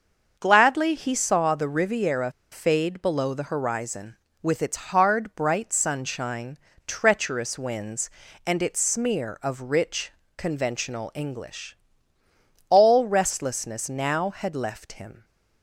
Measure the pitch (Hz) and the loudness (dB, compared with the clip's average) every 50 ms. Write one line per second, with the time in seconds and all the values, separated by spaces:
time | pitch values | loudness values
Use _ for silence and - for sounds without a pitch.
0 | _ _ _ _ _ _ _ _ - 185 202 208 233 262 262 311 311 320 311 - | _ _ _ _ _ _ _ _ 4 6 8 8 8 8 4 2 0 0 -2 -2
1 | - 269 254 - - - 208 170 165 156 156 147 151 143 143 156 180 190 233 233 | -4 -4 -4 -2 0 2 2 2 4 2 2 0 -2 -2 0 -2 -2 -2 -2 -2
2 | 208 165 139 127 127 123 - _ _ _ - - - 170 156 156 160 175 185 185 | 0 0 0 0 -2 -4 -6 _ _ _ -20 -2 2 2 2 2 2 -2 -4 -2
3 | - 185 160 143 135 135 131 139 143 - 160 147 131 120 117 113 117 117 - 101 | -2 -2 0 0 -2 -2 -4 -6 -6 -4 -4 -2 -2 -2 -2 -4 -6 -8 -10 -12
4 | 101 110 113 _ _ _ _ _ - 160 160 - 156 - - - - - - 185 | -12 -16 -20 _ _ _ _ _ -2 -2 0 0 -2 -6 -6 -10 -10 0 2 4
5 | 185 196 214 226 220 - _ - 151 151 160 196 226 _ - - - 156 143 135 | 4 4 4 0 -2 -6 _ -2 0 0 0 0 -2 _ -4 -2 0 -2 -2 -2
6 | 131 - - - 127 120 120 117 120 127 139 _ _ _ _ _ _ - - - | -4 -8 -6 -6 -6 -4 -4 -6 -8 -10 -14 _ _ _ _ _ _ -12 -8 2
7 | - 226 202 - - - 135 123 117 - - - 131 123 117 107 104 107 110 113 | 4 4 4 4 -2 -4 -4 -4 -4 -6 -8 -6 -6 -6 -6 -6 -6 -6 -6 -8
8 | - - - - - - - - _ 170 175 170 180 - - - - - - 233 | -8 -8 -10 -20 -20 -20 -20 -10 _ -2 0 0 0 -2 -2 -2 -2 -2 -2 0
9 | 240 247 220 160 120 110 95 - - 139 131 127 127 123 143 160 175 - - - | 0 0 0 0 -2 -6 -8 -6 -6 -6 -6 -6 -4 0 2 2 2 0 -4 -8
10 | - - _ _ _ _ _ - - 170 156 139 135 120 120 - - - 123 117 | -8 -10 _ _ _ _ _ -8 -6 -6 -2 -2 -2 -2 -2 -4 -8 -8 -6 -8
11 | 110 - _ 147 147 143 131 117 87 - - - - - - _ _ _ _ _ | -8 -8 _ -8 -8 -8 -8 -10 -12 -12 -14 -14 -14 -16 -18 _ _ _ _ _
12 | _ _ _ _ _ _ _ _ _ _ _ _ _ _ 175 196 214 226 240 254 | _ _ _ _ _ _ _ _ _ _ _ _ _ _ 8 8 10 10 8 6
13 | 247 214 196 190 185 - - - 147 131 123 - - 117 113 113 - - 135 135 | 4 4 2 2 2 2 -4 -4 -6 -6 -6 -6 -8 -8 -8 -8 -8 -6 -4 -2
14 | 135 143 151 160 175 196 196 - - 190 156 139 120 107 113 - - - - - | -2 0 0 0 -2 -4 -6 -6 -8 -6 -4 -4 -6 -6 -6 -10 -18 -20 -16 -16
15 | - 95 - 110 _ _ _ _ _ _ _ _ | -16 -16 -16 -20 _ _ _ _ _ _ _ _